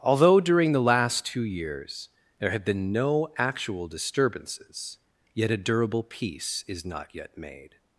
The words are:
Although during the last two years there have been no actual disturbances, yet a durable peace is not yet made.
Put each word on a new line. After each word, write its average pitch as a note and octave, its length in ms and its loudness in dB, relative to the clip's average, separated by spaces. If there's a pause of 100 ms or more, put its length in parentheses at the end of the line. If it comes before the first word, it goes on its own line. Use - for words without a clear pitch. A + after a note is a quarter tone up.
Although D#3 360 8
during F3 320 4
the C#3 100 4
last A#2+ 460 2
two B2 160 -4
years E2 640 -6 (300)
there G2+ 100 0
have G2+ 160 -4
been G2 260 0
no D3 360 0 (100)
actual A2+ 500 -4
disturbances, - 1080 -4 (360)
yet A2 180 0
a A2 60 2
durable A2+ 460 0
peace - 640 -8
is F2 180 -10
not D#2 280 -10
yet D#2 240 -14
made. C#2 380 -16 (220)